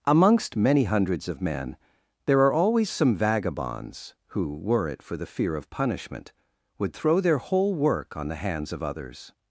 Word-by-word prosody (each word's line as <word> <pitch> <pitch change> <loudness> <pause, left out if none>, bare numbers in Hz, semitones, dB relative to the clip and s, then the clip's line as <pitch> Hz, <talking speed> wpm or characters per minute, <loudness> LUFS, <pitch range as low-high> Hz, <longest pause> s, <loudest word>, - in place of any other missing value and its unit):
Amongst 185 - +5
many 130 +5 +4
hundreds 95 -5 0
of - - -6
men - - -4 0.5
there 135 -1 +5
are 135 0 +6
always 215 +6 +3
some 130 -8 +2
vagabonds, 110 -1 -3
who, 75 - -4
were 105 +3 0
it 75 - -9
for - - -7
the - - -7
fear 80 - -3
of 75 - -8
punishment, - - -5 0.5
would - - -2
throw 160 +3 +2
their 175 -5 +3
whole 190 +8 0
work 150 - -1
on 75 -1 -5
the 80 - -5
hands 80 -4 -5
of - - -8
others. 60 -2 -9
125 Hz, 175 wpm, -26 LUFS, -, 0.5 s, are